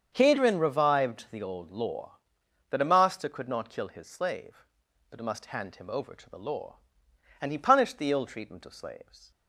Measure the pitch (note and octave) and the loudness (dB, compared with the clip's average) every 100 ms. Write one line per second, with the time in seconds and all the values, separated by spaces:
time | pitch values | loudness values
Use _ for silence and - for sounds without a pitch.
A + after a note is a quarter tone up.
0 | _ - C4+ D4 B3+ F#3 D#3 C3+ D3 C#3+ | _ 4 6 6 4 4 0 4 4 4
1 | B2+ A2 - A2 G2 F2+ E2 G2 A2+ C#2+ | 2 -4 -14 -10 -8 -8 -10 -6 -6 -6
2 | - - _ _ _ _ _ C3+ D3 F#3 | -12 -20 _ _ _ _ _ -2 4 6
3 | F#3 - D3 - B2 A#2+ G#2+ - G2 - | 6 2 -10 -8 -6 -6 -6 -8 -8 -10
4 | D#2+ - F3+ G#2+ - - _ _ _ _ | -20 -6 -6 -6 -12 -20 _ _ _ _
5 | _ A2 A2+ G#2 - B2 F#2+ - F2+ B2 | _ -8 -6 -6 -8 -8 -8 -12 -8 -6
6 | - F2 - F2+ A2+ C#3+ - - _ _ | -8 -16 -18 -12 -8 -8 -10 -20 _ _
7 | _ _ _ _ C#3+ D3+ F#3 C4+ A#3 - | _ _ _ _ -8 -2 4 6 4 -2
8 | C#3+ C#3+ A#2 A2+ G#2+ F2+ - - C#2 - | 0 0 -2 -10 -12 -14 -18 -14 -14 -14
9 | - - - _ | -20 -20 -20 _